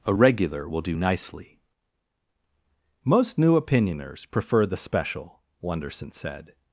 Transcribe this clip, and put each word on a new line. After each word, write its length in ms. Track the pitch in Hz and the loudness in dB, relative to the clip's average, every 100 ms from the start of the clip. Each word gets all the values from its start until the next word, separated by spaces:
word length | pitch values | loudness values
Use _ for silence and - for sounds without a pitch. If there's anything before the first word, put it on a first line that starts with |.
"A 80 | - | 0
Regular 560 | 98 131 113 85 73 | 4 4 4 -2 -2
will 160 | 71 80 | -4 -4
do 160 | 82 | -2
nicely." 640 | 82 92 92 - 80 - _ _ _ _ _ _ _ _ _ _ _ _ _ _ _ | 0 0 0 -4 -14 -20 _ _ _ _ _ _ _ _ _ _ _ _ _ _ _
"Most 340 | 127 208 240 - | 2 2 2 2
new 220 | 160 165 | 4 4
Opinioners 720 | 156 131 101 76 69 69 - | 4 2 2 -2 -10 -14 -6
prefer 360 | 110 - 113 101 | -6 2 2 2
the 100 | 90 | -2
Special," 680 | - 95 78 76 78 _ _ _ | -2 -2 -2 -8 -12 _ _ _
Wonderson 520 | 87 85 71 - 71 | -6 -6 -6 -10 -12
said. 420 | - 80 71 80 _ _ | -10 -10 -12 -18 _ _